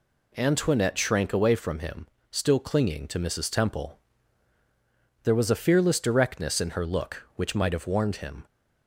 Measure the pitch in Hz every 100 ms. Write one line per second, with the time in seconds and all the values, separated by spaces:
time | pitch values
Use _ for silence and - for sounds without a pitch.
0 | _ _ _ - 131 147 - 135 95 -
1 | - 104 95 101 110 113 - 80 80 -
2 | - _ _ - - 135 - 151 113 76
3 | 73 87 85 - - - 110 76 71 -
4 | _ _ _ _ _ _ _ _ _ _
5 | _ _ - 113 113 113 - 180 180 160
6 | 120 120 127 - 78 - 87 90 85 87
7 | 78 - - - 90 107 92 85 - 98
8 | 107 95 71 65 - _ _ _